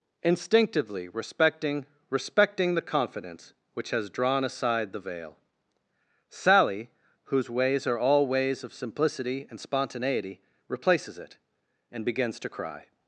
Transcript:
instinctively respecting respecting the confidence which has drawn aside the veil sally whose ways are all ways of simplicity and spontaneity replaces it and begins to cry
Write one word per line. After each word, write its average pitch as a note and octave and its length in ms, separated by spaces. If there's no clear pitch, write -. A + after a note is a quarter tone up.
instinctively E3 840
respecting D3 760
respecting F3+ 680
the E3 60
confidence G2 720
which - 180
has A2 180
drawn C3 340
aside A#2 480
the G#2 80
veil F2 380
sally B2 600
whose C3+ 240
ways C3 380
are B2 100
all C#3 300
ways C3 360
of A#2 100
simplicity C3+ 760
and A#2 80
spontaneity B2 840
replaces B2+ 500
it E2 200
and A2+ 120
begins A#2 360
to B2 100
cry D#2+ 380